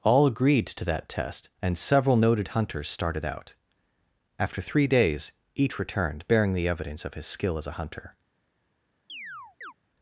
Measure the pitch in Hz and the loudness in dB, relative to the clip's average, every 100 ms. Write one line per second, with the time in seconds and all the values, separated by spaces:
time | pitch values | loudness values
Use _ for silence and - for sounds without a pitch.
0 | 110 127 143 110 135 139 92 - 85 80 | 4 4 4 4 2 2 0 -6 -4 -4
1 | - - 65 - - _ 92 90 - 139 | -4 -6 -6 -8 -16 _ -2 -2 2 2
2 | 131 120 113 113 98 117 107 76 76 - | 4 4 4 2 0 -2 -2 -4 -8 -4
3 | 85 82 73 73 - _ _ _ _ _ | -4 -2 -6 -8 -14 _ _ _ _ _
4 | _ _ _ - 101 - - 151 139 127 | _ _ _ -4 -4 -4 0 2 4 6
5 | 95 73 - _ _ - 139 - 95 104 | 4 2 -6 _ _ -2 -2 -2 -4 0
6 | 82 76 - 113 101 92 87 82 73 76 | -2 -2 2 4 4 2 0 -2 -4 -8
7 | 78 - - - 98 80 76 78 78 - | -10 -8 -8 -2 -2 -2 -6 -8 -8 -10
8 | - _ _ _ _ _ _ _ _ _ | -16 _ _ _ _ _ _ _ _ _
9 | _ 1077 - 1077 960 698 831 - _ _ | _ -18 -14 -16 -18 _ -20 -20 _ _